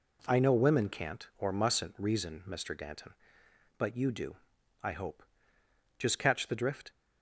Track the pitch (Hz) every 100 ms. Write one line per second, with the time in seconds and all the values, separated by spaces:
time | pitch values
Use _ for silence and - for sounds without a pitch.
0 | _ _ - 127 131 120 139 147 104 -
1 | 78 107 - _ 101 98 113 - 85 -
2 | 101 110 90 78 92 87 - 76 73 76
3 | - - _ _ _ _ _ _ 107 120
4 | 135 110 71 - _ _ _ _ 104 80
5 | 92 - - _ _ _ _ _ _ _
6 | 123 - 139 127 - 117 123 147 - _
7 | _ _